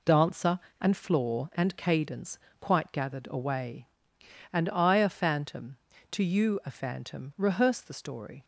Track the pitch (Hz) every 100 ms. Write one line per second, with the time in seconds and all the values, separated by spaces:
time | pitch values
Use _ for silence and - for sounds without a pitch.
0 | - 156 165 - 170 180 - _ 190 196
1 | - 160 120 117 139 - 185 - - 160
2 | 151 117 - - _ _ - 175 - -
3 | 135 135 127 139 135 131 123 127 120 _
4 | _ _ - - - 175 165 180 175 202
5 | 202 - 170 147 147 127 120 139 _ -
6 | _ - 185 190 220 202 - - 127 131
7 | 123 - 131 - 202 185 254 247 - -
8 | - 123 104 131